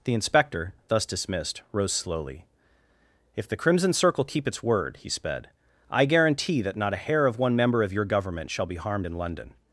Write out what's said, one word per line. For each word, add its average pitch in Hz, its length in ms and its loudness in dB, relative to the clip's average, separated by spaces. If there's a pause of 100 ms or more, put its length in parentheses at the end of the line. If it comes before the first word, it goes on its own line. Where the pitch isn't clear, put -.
The 127 100 0
inspector, 104 600 2 (140)
thus 110 180 2
dismissed, 92 560 -6 (100)
rose 101 220 0
slowly. 80 520 -6 (880)
"If 107 120 -4
the 107 100 -4
Crimson 175 360 2
Circle 160 320 2
keep 139 220 -4
its - 160 -6
word," 98 340 0
he - 120 -16
sped, - 400 -6 (400)
"I 135 160 4
guarantee 156 560 2
that 95 140 -2
not 101 180 0
a 95 40 -2
hair 151 280 0
of 113 120 2
one 123 180 2
member 120 280 4
of 95 100 -2
your 104 120 0
Government 92 440 -2
shall - 160 -2
be 87 120 -6
harmed 98 300 -2
in 85 120 -6
London. 80 380 -6 (180)